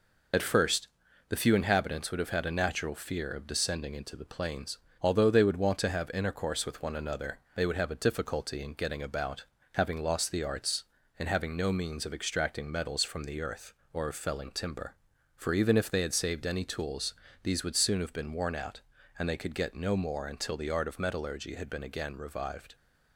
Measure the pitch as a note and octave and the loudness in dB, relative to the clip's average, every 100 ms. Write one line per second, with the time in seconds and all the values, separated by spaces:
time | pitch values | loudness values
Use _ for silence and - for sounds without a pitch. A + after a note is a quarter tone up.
0 | _ _ _ F2+ - A2 D#2+ - - _ | _ _ _ 0 4 4 6 2 -2 _
1 | _ _ _ - A#2 G#2 F#2 F#2+ D#2+ D#2+ | _ _ _ 4 6 6 6 4 4 -4
2 | - F2 E2+ F2+ D#2+ E2+ F#2 - D#2 D2 | -4 -2 0 0 0 2 0 0 -4 -6
3 | - F2+ C#2 C#2+ D2 D2+ - E2+ D2 D2 | -4 -4 -2 -6 -4 -2 0 -2 -4 -8
4 | C#2+ C#2+ D2 - E2+ C#2+ C#2+ - _ _ | -10 -12 -12 -4 -4 -4 -8 -12 _ _
5 | F2+ F#2+ A2 A2 G2+ F2 G2 F#2 F#2+ F2+ | 4 6 8 8 8 6 2 2 0 0
6 | E2+ F#2+ G2 - D#2+ D2+ - - D#2+ D2+ | -2 -2 -2 -2 -4 -2 -4 -6 -6 -4
7 | D2+ C#2+ C#2+ - _ - F2+ E2+ E2+ - | -4 -4 -6 -8 _ 0 0 2 -2 2
8 | F#2 - - D2+ - C#2+ C#2+ D2+ E2 D2+ | 2 2 -2 -2 -2 -6 -8 -4 -4 -4
9 | C#2 D2 C#2 C#2+ - _ _ - F2 D#2+ | -4 -4 -4 -6 -14 _ _ 0 0 0
10 | D#2+ E2 - F2 D2 C#2 - - - _ | 0 0 0 0 -2 -2 -2 -2 -6 _
11 | _ - E2+ F#2+ E2 E2 F#2+ F#2 E2+ D#2 | _ -6 0 0 0 0 2 2 -2 -4
12 | D2+ D2 - - D#2 - D2 E2 E2 C#2+ | -6 -4 -2 0 0 -2 -4 -2 -2 -2
13 | - - C#2+ D2+ D#2 - - _ _ D#2+ | -2 -4 -6 -4 -4 -6 -14 _ _ -4
14 | D2+ - - C#2+ C#2 - F2+ D2 - - | -4 -2 -4 -4 -6 -6 -6 -6 -10 -12
15 | _ _ _ _ - F2 G#2+ A2 - F#2+ | _ _ _ _ 0 4 6 6 4 0
16 | E2+ - F2 E2+ F2 F#2 F2 - D#2 C2+ | 2 0 0 0 -2 -2 -2 -4 -4 -4
17 | - - - - F#2+ F2+ F2 - - G2 | -6 -8 -20 -6 -2 0 0 2 2 2
18 | E2+ - D2 D#2+ F2 D#2 C#2 - _ _ | 0 -4 -4 -2 -2 -2 -6 -10 _ _
19 | - - F2 E2 F2 D#2+ F2 C#2 F2+ G2+ | -20 -4 -2 -2 -4 -2 -2 -2 0 2
20 | F2 D2 C#2+ D2 - D2+ D2+ D#2+ D2+ - | 0 -4 -6 -6 -4 -2 0 0 -2 -2
21 | F#2 E2+ D2 C#2+ - - D2 D2 C2+ C#2 | -2 -2 -4 -6 -8 -8 -6 -6 -6 -6
22 | D2+ C#2 D2 - C#2 C#2 - - _ _ | -6 -8 -8 -6 -6 -8 -14 -20 _ _
23 | _ | _